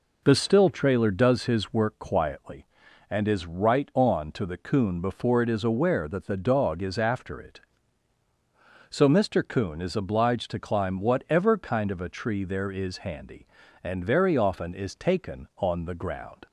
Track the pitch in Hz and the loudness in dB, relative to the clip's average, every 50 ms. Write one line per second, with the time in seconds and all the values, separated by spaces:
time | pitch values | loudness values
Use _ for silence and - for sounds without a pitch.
0 | _ _ _ _ _ 143 139 - - - 190 202 196 165 - - - 139 131 120 | _ _ _ _ _ 4 4 4 4 4 6 6 6 6 2 2 2 2 4 4
1 | 113 107 98 90 127 127 127 113 - - 120 110 98 - - 113 107 107 _ _ | 2 2 2 4 4 4 4 2 0 0 0 0 -2 -2 0 0 0 0 _ _
2 | - - 101 92 78 73 69 - _ - 73 69 - _ _ _ _ - - _ | -10 -2 0 0 0 0 -4 -8 _ -16 -18 -18 -18 _ _ _ _ -20 -20 _
3 | _ _ 101 104 104 104 107 95 85 80 82 90 101 110 123 139 139 - _ 131 | _ _ -2 0 2 2 0 0 -2 -8 -4 2 2 4 4 2 0 -2 _ 2
4 | 127 120 95 82 76 78 - - 110 85 90 - _ - - 139 120 98 87 87 | 2 2 2 0 -4 -8 -6 -6 -6 -6 -6 -10 _ 0 2 2 2 2 0 -2
5 | 85 98 - - - 120 123 120 120 117 117 107 98 117 113 117 160 185 165 104 | -4 -4 -6 -2 0 2 2 2 2 0 -2 -2 0 0 0 0 0 0 0 -2
6 | 80 76 98 92 - - 101 95 87 127 131 143 127 85 80 85 98 95 90 117 | -2 -4 -6 -8 -4 -6 -6 -2 0 0 2 2 2 0 -2 -2 -6 -4 -2 -2
7 | 110 113 127 - - - - 120 104 - _ - _ _ _ _ _ _ _ _ | 0 0 -2 -4 -6 -14 -14 -14 -14 -20 _ -20 _ _ _ _ _ _ _ _
8 | _ _ _ _ _ _ _ _ _ _ _ _ _ - - - - _ - - | _ _ _ _ _ _ _ _ _ _ _ _ _ -20 -20 -20 -20 _ 2 4
9 | 147 139 147 196 214 - - 190 - - - 135 110 85 76 80 90 90 - 110 | 6 6 6 4 2 2 0 -2 -2 2 0 0 0 0 -4 -6 -6 -4 -4 -4
10 | 98 87 104 110 113 120 123 110 - - - 101 - - 113 104 98 92 95 95 | -4 0 0 2 2 2 0 -2 -6 -8 -10 -10 -4 -2 -2 0 0 -2 -4 -2
11 | 98 113 123 131 - - 151 175 185 226 226 208 - - 127 110 107 98 98 85 | 0 0 0 0 0 0 0 2 2 2 0 0 -2 -4 -2 -2 -2 -2 -4 -4
12 | 90 87 - - - 123 104 101 98 87 98 95 98 101 95 95 95 92 92 - | -6 -8 -10 -8 -6 -4 -4 -4 -4 -4 -4 -4 -4 -4 -4 -4 -6 -6 -6 -8
13 | - 98 78 - 98 95 98 - - _ _ - - - _ _ - 90 92 92 | -10 -10 -10 -10 -12 -16 -18 -20 -20 _ _ -20 -20 -20 _ _ -8 -6 -6 -4
14 | 87 90 127 175 190 190 165 127 104 98 90 - 87 85 87 95 98 - - _ | 0 0 2 2 2 2 2 2 2 2 0 -2 -8 -10 -8 -8 -8 -10 -10 _
15 | - 170 185 180 - - 71 67 - - _ - 101 92 87 87 85 85 90 85 | 0 0 0 0 -2 -8 -12 -12 -14 -18 _ -2 -2 -2 0 -2 -4 -6 -6 -6
16 | 90 87 76 64 58 53 - _ - _ | -6 -8 -6 -8 -10 -16 -16 _ -20 _